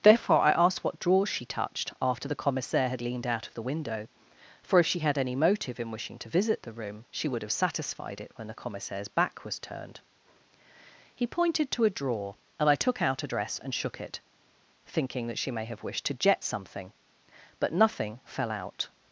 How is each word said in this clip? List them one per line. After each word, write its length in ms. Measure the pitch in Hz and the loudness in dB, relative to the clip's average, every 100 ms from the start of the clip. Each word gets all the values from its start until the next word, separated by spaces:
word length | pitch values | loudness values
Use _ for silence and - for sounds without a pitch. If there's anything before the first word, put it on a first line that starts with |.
Therefore 360 | 208 233 - 156 | 10 8 6 4
I 120 | 147 | 6
asked 320 | 156 180 - | 4 2 2
what 160 | 160 - | -4 0
drawers 300 | 180 185 196 | 2 2 2
she 160 | - | -4
touched 460 | 123 - 104 - - - | -6 -4 -4 -4 -8 -2
after 260 | 131 123 135 | -2 -2 -4
the 80 | |
Commissaire 540 | 139 147 127 - 151 127 | 0 0 0 0 2 2
had 120 | 123 | 0
leaned 260 | 120 123 120 | -2 -2 -2
out 200 | 113 - | -2 -4
of 60 | |
the 80 | - | -6
window. 460 | 117 156 123 110 110 _ _ _ - - | -4 -4 -4 -6 -8 _ _ _ -20 -20
For 160 | - 185 | 4 4
if 80 | 165 | 6
she 120 | 180 | 2
had 180 | 151 143 | 2 2
any 180 | 127 | 0
motive 440 | 127 160 208 - 120 | 2 2 2 -2 -6
in 120 | 113 | -6
wishing 260 | 110 - 107 | -6 -8 -12
to 100 | 113 | -2
visit 340 | 165 220 - | 0 2 -2
the 80 | - | -4
room 340 | 113 107 104 - | -8 -8 -8 -12
she 160 | - 151 | -4 -2
would 140 | 120 | -2
have 100 | 107 | -4
satisfied 720 | - 180 - - - 104 104 | 0 0 -2 -8 -8 -8 -8
it 100 | 107 | -10
when 120 | - 107 | -10 -10
the 60 | |
Commissaire's 540 | 110 120 101 - 98 101 | -8 -8 -8 -8 -8 -2
back 360 | - 175 - | 0 0 -2
was 160 | 110 - | -10 -10
turned. 400 | - 104 101 - _ _ _ _ _ _ _ - - - - | -8 -10 -10 -16 _ _ _ _ _ _ _ -20 -20 -20 -20
He 140 | - 240 | -6 -4
pointed 420 | - 339 330 285 | 2 0 2 -2
to 120 | - | 2
a 60 | 220 | 2
drawer, 460 | - 135 110 101 - _ - | 2 -2 -2 -4 -10 _ 2
and 80 | 151 | 4
I 60 | |
took 280 | 147 - - | 4 2 2
out 220 | 151 135 | 0 0
a 40 | |
dress 340 | 139 117 104 - | -2 -4 -4 -6
and 100 | 135 | -6
shook 280 | - 127 - | -4 -4 -6
it, 200 | 95 - _ _ _ _ _ _ | -10 -10 _ _ _ _ _ _
thinking 420 | - - 131 131 117 | -4 -2 -2 -4 -4
that 120 | 113 | -4
she 120 | - | -4
may 140 | 120 | -4
have 180 | 110 110 | -6 -6
wished 220 | 104 - | -6 -6
to 80 | - | -6
jet 300 | 127 - 196 | 2 4 4
something. 520 | - 104 98 - 95 _ _ _ _ - - _ | 0 -6 -6 -10 -12 _ _ _ _ -20 -20 _
But 140 | - | -2
nothing 460 | 170 214 - 107 117 | 4 2 2 -6 -6
fell 260 | - - 117 | -10 -4 -2
out. 380 | 107 92 - - _ _ | -2 -6 -8 -10 _ _